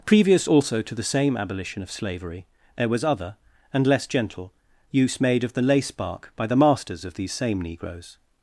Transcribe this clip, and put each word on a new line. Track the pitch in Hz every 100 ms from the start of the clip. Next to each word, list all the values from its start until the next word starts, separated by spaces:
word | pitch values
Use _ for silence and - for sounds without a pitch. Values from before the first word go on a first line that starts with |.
Previous | - 214 196 180
also | - 151 - 113
to | 110
the | 113
same | 107 139 143 120
abolition | 98 95 90 -
of | 92
slavery, | - 104 90 87 90 - _ _ -
there | 117
was | 117
other, | 156 117 87 104 _ _ _
and | 135 135
less | 131 -
gentle, | 135 107 - 92 _ _ _ _
use | 135 131 -
made | 131 123
of | 120
the | -
lace | 127 139 131
bark, | - 92 90 - -
by | 110
the | 123
masters | 151 127 - 87
of | 92
these | - 92
same | - 123 98
negroes. | 85 85 87 87 - - _ _